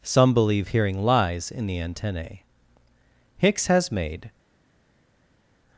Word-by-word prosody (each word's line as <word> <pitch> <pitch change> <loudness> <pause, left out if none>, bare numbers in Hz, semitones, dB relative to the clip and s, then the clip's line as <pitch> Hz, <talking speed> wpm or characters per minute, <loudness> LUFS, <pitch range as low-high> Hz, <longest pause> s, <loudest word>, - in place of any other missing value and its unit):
Some 130 -1 +5
believe 105 -4 +1
hearing 100 -3 -1
lies 95 -9 +1
in 115 -5 -6
the 90 -2 -5
antennae. 85 +1 -8 0.9
Hicks 195 +4 +2
has 180 -5 +3
made 80 -6 -7
105 Hz, 105 wpm, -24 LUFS, 90-125 Hz, 0.9 s, Some